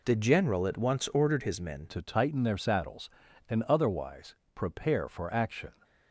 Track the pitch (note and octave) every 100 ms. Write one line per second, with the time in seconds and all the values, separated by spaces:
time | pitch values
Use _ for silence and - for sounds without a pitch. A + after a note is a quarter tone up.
0 | - A2+ G#2+ E3 E3+ F#2 F#2+ F#2 B2 C3+
1 | - C#3+ D3 D3 A2+ F2 F2 C#2+ D#2 F#2+
2 | - G#2+ C#3 C#3+ A#2 G2 - G2 C#2 -
3 | - - - - _ A2+ - D#3 C3+ E2+
4 | C2+ C#2 - _ _ - F#2 - D3+ B2+
5 | C#2 - E2+ A#2 A2+ - B1+ _ _ _
6 | _